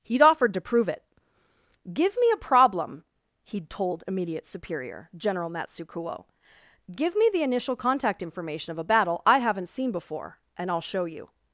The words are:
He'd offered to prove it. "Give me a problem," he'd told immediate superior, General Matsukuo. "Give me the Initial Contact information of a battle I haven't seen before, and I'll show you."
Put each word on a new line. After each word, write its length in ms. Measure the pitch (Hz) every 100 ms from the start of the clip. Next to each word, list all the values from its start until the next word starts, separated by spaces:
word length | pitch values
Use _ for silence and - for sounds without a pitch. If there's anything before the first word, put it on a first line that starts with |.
He'd 180 | _ 247
offered 320 | 302 320 240
to 80 | 185
prove 280 | - 240 190
it. 140 | - _ _ _ _ _ _ _ - 180
"Give 240 | 175 370 494
me 120 | 466
a 40 | 311
problem," 640 | - 254 254 185 151 143 _ _ _ _
he'd 260 | _ 208 156
told 340 | - 185 170 -
immediate 380 | 190 170 160
superior, 640 | - 180 - 156 127 85 170
General 340 | 170 208 185 170
Matsukuo. 760 | 170 - - 165 170 165 - - _ _ - _ _ -
"Give 220 | 180 330
me 140 | 392 440
the 120 | 381
Initial 320 | 277 247 254
Contact 460 | 247 247 269 233 190
information 500 | 170 185 165 156 -
of 60 | 160
a 60 |
battle 380 | 165 220 180 170
I 140 | - 262
haven't 300 | 240 202 180
seen 220 | - 262
before, 480 | 180 - 151 156 - _ -
and 140 | 185
I'll 120 | 170
show 220 | - 190
you." 260 | 170 160 - _ _